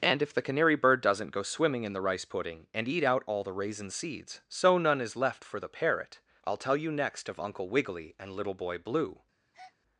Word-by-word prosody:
And 130 +3 +5
if 150 0 -3
the - - +1
canary 155 +3 +5
bird 130 -2 +6
doesn't 100 -3 +2
go 100 - -3
swimming 140 -1 +1
in 105 -2 -5
the 95 - -4
rice 95 -1 -1
pudding, 80 -1 -7
and 110 +2 -2
eat 175 +6 0
out 125 +1 +4
all 105 -1 -1
the 95 -1 -7
raisin 100 0 -6
seeds, - - -7
so 185 0 +6
none 155 -5 +4
is 115 -4 -5
left - - 0
for - - -8
the - - -10
parrot, - - -1 0.2
I'll - - -2
tell 135 +1 +1
you 160 +3 -2
next 145 -2 -3
of - - -9
Uncle 90 - -6
Wiggily 85 - -1
and 95 0 -13
Little 100 0 -5
Boy 90 -1 -5
Blue. 155 - -3
110 Hz, 220 wpm, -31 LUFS, 95-145 Hz, 0.2 s, bird